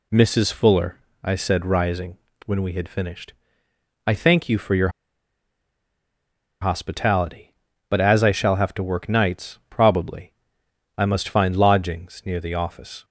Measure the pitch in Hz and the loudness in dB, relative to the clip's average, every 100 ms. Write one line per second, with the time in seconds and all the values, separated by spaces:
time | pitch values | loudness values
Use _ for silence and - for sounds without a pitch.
0 | _ 110 113 - 104 - 113 92 87 - | _ 2 4 2 -2 2 4 4 0 -10
1 | _ _ - 95 - 92 92 92 87 87 | _ _ -6 -4 0 -2 0 0 0 -4
2 | 90 90 _ _ - 98 95 90 85 - | -10 -14 _ _ -6 -4 -4 -6 -8 -8
3 | 90 85 - _ _ _ _ _ _ _ | -8 -10 -20 _ _ _ _ _ _ _
4 | - 104 165 175 - 107 - 95 92 - | -4 2 2 2 2 -4 0 0 0 -2
5 | _ _ _ _ _ _ _ _ _ _ | _ _ _ _ _ _ _ _ _ _
6 | _ _ _ _ _ _ 98 87 - - | _ _ _ _ _ _ -4 -4 -6 -4
7 | 113 95 82 - - _ _ _ _ 101 | 0 0 -2 -8 -20 _ _ _ _ 0
8 | 98 107 107 98 104 95 98 - 92 90 | 4 4 4 2 0 0 -2 -4 -4 -6
9 | - 113 98 90 - - _ - 113 90 | -2 0 0 -2 -12 -20 _ 4 4 4
10 | 85 - - _ _ _ _ _ _ - | -4 -12 -18 _ _ _ _ _ _ -4
11 | 101 98 - 107 95 95 101 101 92 85 | -2 -2 0 0 0 4 4 4 0 -10
12 | 90 - - 87 85 85 85 - 64 - | -14 -14 -8 -6 -4 -4 -6 -8 -20 -20
13 | _ | _